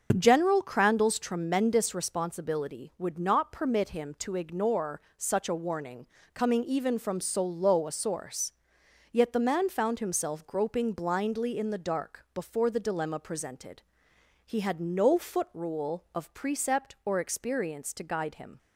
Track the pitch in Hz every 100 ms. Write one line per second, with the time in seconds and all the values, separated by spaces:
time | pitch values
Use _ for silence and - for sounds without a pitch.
0 | _ 190 233 262 359 392 - - 202 220
1 | 214 - - 175 165 180 226 226 - 185
2 | - 175 170 - 156 156 139 131 139 _
3 | 180 160 180 247 311 - 294 220 196 170
4 | 147 151 - 185 160 175 214 214 151 147
5 | _ _ - 196 - 165 170 160 135 123
6 | - _ - - 247 233 240 269 254 226
7 | 214 190 - 202 180 170 190 175 151 -
8 | 226 175 - - - _ _ _ _ _
9 | _ 226 233 240 240 302 381 - 226 233
10 | 208 170 160 156 - 190 214 247 233 185
11 | 175 180 214 226 240 233 214 202 175 160
12 | - - _ - - 226 233 226 214 180
13 | 156 156 - 160 151 127 101 - _ _
14 | _ _ _ _ _ 226 196 165 170 180
15 | 233 339 - 359 - 165 170 156 143 175
16 | _ 170 - - 277 285 - 269 277 -
17 | - 190 165 - 233 269 175 147 - -
18 | 170 165 156 - 123 - _